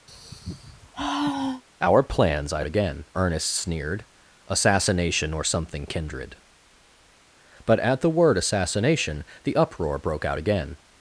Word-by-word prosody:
"Our - - +6
plans, 75 0 0
I 75 -1 -2
again," 90 +2 -2
Ernest 90 -3 0
sneered. 80 -3 -3 0.4
"Assassination 90 -5 +3
or 80 -2 -4
something 80 -3 -2
kindred." 80 -1 -8 1.3
But 110 -1 +5
at 130 +3 +1
the 170 - +4
word 165 0 +5
"assassination" 100 - +1 0.2
the - - -2
uproar 70 -1 0
broke - - -4
out - - -2
again. - - -2
85 Hz, 110 wpm, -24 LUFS, 75-105 Hz, 1.3 s, Our